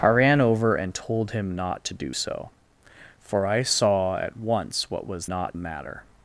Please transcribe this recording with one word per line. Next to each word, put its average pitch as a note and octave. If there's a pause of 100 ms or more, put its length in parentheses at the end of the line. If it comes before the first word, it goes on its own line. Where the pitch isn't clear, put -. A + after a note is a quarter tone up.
I -
ran C3
over A2+
and F2+
told A2+
him G2
not F2+
to -
do C2+
so, - (720)
for G2
I A2
saw G2
at -
once A2
what -
was F2
not F2+
matter. D#2+ (200)